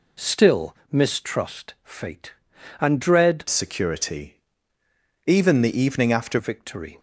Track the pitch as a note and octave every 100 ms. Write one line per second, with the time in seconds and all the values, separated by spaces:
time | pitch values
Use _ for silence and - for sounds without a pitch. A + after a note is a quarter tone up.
0 | _ - - - G3+ G#2 D#2 _ _ C#3+
1 | C#3+ - - B2 F2 - - - - -
2 | F#2 - - _ _ _ - - D3 C#3+
3 | E3+ F3 F3 D#3+ - - - - F2+ D#2
4 | - D2+ D2 _ _ _ _ _ _ _
5 | _ _ - F#3+ F#3 C3+ A#2 A#2+ C3+ C3+
6 | A#2+ A2+ - B2 G#2+ A2 - F#2+ D#2 -